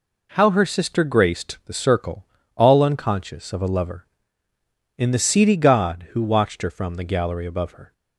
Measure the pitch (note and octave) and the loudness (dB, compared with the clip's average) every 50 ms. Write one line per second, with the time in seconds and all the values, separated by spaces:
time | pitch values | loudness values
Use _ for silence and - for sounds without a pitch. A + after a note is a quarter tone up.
0 | _ _ _ _ _ _ - - G#3 G#3+ F3+ G3+ G3+ - - - F3 - - - | _ _ _ _ _ _ 0 2 2 2 4 2 0 0 -2 -6 -6 -2 -2 -2
1 | E3 C#3+ A#2+ A2+ G2 F2 E2+ - - - - - _ - - - - C3+ B2 G#2+ | -2 2 4 4 4 4 2 -4 -10 -16 -18 -18 _ -12 -12 -4 0 0 0 0
2 | - F2 F2 G2 - _ _ _ _ _ _ - A#2 B2+ C#3 C#3 C#3+ C#3+ C#3+ - | 0 -8 -12 -12 -16 _ _ _ _ _ _ 2 4 6 6 6 4 2 -2 -4
3 | - A#2 G2+ F#2+ - - - E2+ - - - F#2 F#2+ F#2 F#2+ F#2 F2 F2 F2+ F2+ | -4 -4 -4 -4 -6 -12 -18 -16 -12 -10 -6 -4 -4 -2 -2 -2 -4 -4 -10 -16
4 | _ _ _ _ _ _ _ _ _ _ _ _ _ _ _ _ _ _ _ - | _ _ _ _ _ _ _ _ _ _ _ _ _ _ _ _ _ _ _ -4
5 | B2+ B2 B2 A#2+ - - - G#3 G#3+ G#3 G#3 E3+ D3 C#3+ C3 A2 F#2+ E2+ E2 F2 | -4 -2 -2 -2 -2 0 2 4 4 4 2 4 4 4 4 4 2 -2 -6 -8
6 | F2 - - A#2+ A2+ G#2+ A2 G#2+ G#2 - - - - F#2+ - - G2+ F2+ F2 F2+ | -14 -8 -4 -4 -2 0 2 0 0 -2 -4 -8 -8 -8 -6 -6 -8 -8 -8 -8
7 | F2+ F2 F#2+ F2+ F2 E2+ F2 F2 F2 F2 F2 F2+ F2 E2 - - - _ _ _ | -6 -4 -4 -4 -2 -4 -6 -6 -8 -8 -6 -6 -6 -6 -8 -20 -20 _ _ _
8 | _ _ _ | _ _ _